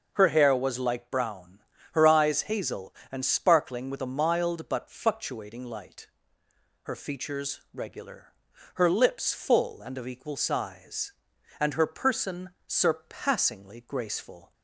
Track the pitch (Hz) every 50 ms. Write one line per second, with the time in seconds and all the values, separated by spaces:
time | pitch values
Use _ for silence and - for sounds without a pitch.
0 | _ _ _ - 196 165 135 156 147 139 135 127 131 135 120 120 127 123 123 120
1 | _ _ - 131 123 113 104 92 90 90 95 - _ _ _ _ - - _ 160
2 | 156 156 160 156 151 151 147 - - - 220 214 156 - 123 98 95 95 _ -
3 | - - - 131 131 - - - _ 185 170 151 - - 127 123 127 135 135 -
4 | 139 127 131 143 151 165 170 175 175 170 170 160 151 _ 139 120 - _ - -
5 | - 226 208 - - - 127 113 104 104 107 123 127 120 117 104 90 82 - -
6 | - _ _ _ _ _ _ _ _ _ _ _ _ _ _ _ _ - 127 -
7 | - - 143 131 - - 143 139 143 139 - - _ _ - 131 113 107 92 107
8 | 98 98 95 95 - _ _ _ _ _ _ _ - - _ - 180 170 175 214
9 | 254 - - - - - - - - - 247 180 113 101 98 101 101 123 135 131
10 | 117 127 123 _ _ 151 143 131 - - 151 127 110 95 95 90 - - - -
11 | - - _ _ _ _ _ _ _ _ - - 151 147 131 151 160 160 _ -
12 | - 262 226 - - 190 175 180 185 180 _ _ _ - - - - 170 160 -
13 | _ _ - - - 277 247 - - - 113 98 98 95 104 120 - _ 139 131
14 | 117 107 - - - - 92 87 87 _ _ _